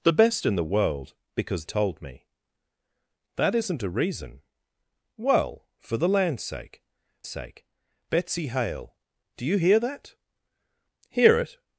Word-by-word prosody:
"The 165 - +6
best 225 +6 +5
in 100 - +2
the 85 - 0
world 80 -7 -1 0.2
because 80 - -3
told 100 +1 -2
me." 70 -4 -14 1.1
"That - - +2
isn't 200 - -1
a 95 - -2
reason." 70 -4 -4 0.7
"Well, - - 0
for 115 - -4
the 175 - +2
land's 185 - +1
sake - - -9 0.4
sake! - - -11 0.4
Betsy 170 -2 -1
Hale, 125 -3 -4 0.4
do 120 - -8
you 185 +8 +2
hear 195 +4 +6
that?" 250 +5 -6 0.9
"Hear 460 +1 +7
it? - - -5
165 Hz, 130 wpm, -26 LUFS, -, 1.1 s, Hear